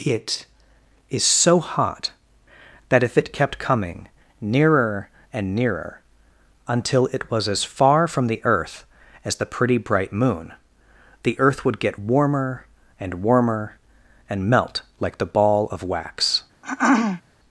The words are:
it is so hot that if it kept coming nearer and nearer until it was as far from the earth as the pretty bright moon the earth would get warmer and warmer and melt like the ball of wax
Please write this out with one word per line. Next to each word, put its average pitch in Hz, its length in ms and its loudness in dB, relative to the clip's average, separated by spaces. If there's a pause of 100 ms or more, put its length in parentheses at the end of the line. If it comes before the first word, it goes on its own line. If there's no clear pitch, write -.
it - 420 -4 (640)
is 127 140 -2
so - 360 4
hot - 520 -4 (800)
that 123 140 6
if 117 140 0
it - 160 0
kept - 260 -2
coming 95 480 -4 (320)
nearer 117 720 2 (220)
and 98 240 -4
nearer 98 460 -4 (680)
until 123 440 0
it - 180 -8
was 110 180 -2
as 98 160 -2
far 147 440 2
from 131 200 -2
the 113 160 -4
earth 98 400 0 (400)
as 104 120 -4
the - 100 -4
pretty 123 320 0
bright 101 340 -2
moon 101 420 -2 (720)
the - 160 -2
earth 135 240 2
would 123 160 0
get 104 220 -4
warmer 131 680 0 (340)
and 92 240 -8
warmer 113 540 2 (520)
and 98 200 -2
melt 117 340 0 (160)
like 95 180 -4
the 110 80 -2
ball 104 460 2
of 90 120 -8
wax - 600 -4 (1080)